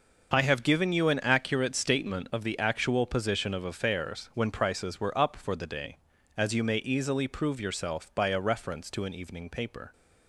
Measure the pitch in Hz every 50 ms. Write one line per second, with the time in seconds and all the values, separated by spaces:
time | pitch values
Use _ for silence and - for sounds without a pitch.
0 | _ _ _ _ _ _ - 131 135 139 143 120 117 143 151 156 185 185 175 170
1 | 165 160 147 135 - 123 131 131 - - 151 131 127 - - - - - 127 135
2 | - 101 95 92 - - - 113 107 113 110 - 107 110 113 - - - 123 127
3 | 123 - - 123 101 107 101 - - 104 98 92 90 90 85 - - 117 107 90
4 | 78 - - - - - _ 117 113 107 - - 107 98 92 - - 92 85 -
5 | 107 101 - 123 147 147 - - - - 95 80 82 78 76 73 71 - - _
6 | _ _ _ _ _ _ _ - 107 104 113 117 113 113 110 110 - 127 131 139
7 | 135 143 135 135 139 131 - - 160 151 139 127 104 95 87 - - 87 80 80
8 | - - _ 107 104 98 95 95 95 107 110 - - - 85 90 85 - - 110
9 | 98 95 90 90 90 87 90 85 85 82 - - 120 - - - - - _ _
10 | _ _ _ _ _